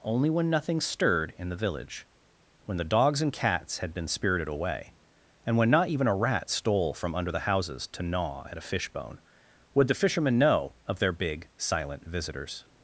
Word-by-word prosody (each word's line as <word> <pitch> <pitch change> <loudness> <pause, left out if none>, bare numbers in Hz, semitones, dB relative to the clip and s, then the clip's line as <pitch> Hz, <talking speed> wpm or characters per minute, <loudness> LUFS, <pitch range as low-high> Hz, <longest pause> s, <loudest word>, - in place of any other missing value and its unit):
Only 120 +7 +2
when 165 +1 +2
nothing 160 +1 +1
stirred 80 - +2
in 90 0 -7
the 90 - -5
village, - - -5 0.6
when - - -4
the 85 - -1
dogs 140 - +4
and 150 -2 +1
cats - - -1
had 90 -3 -6
been 85 -2 -6
spirited 90 -5 0
away, 75 -1 -5 0.5
and 115 0 +2
when 115 0 +5
not 170 +6 +6
even 140 -5 +1
a 100 - +3
rat 95 - 0
stole - - +1
from 85 -2 -5
under 90 0 -2
the 80 - -2
houses 90 -10 -1
to - - -6
gnaw 85 -6 -3
at - - -11
a - - -10
fishbone, - - -6 0.5
would 140 -1 +6
the 135 - +4
fishermen 165 -11 +2
know 135 - +4
of - - -4
their 95 - +3
big 85 -2 -4
silent 70 +1 -3
visitors. 85 0 -7
95 Hz, 190 wpm, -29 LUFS, 85-140 Hz, 0.6 s, not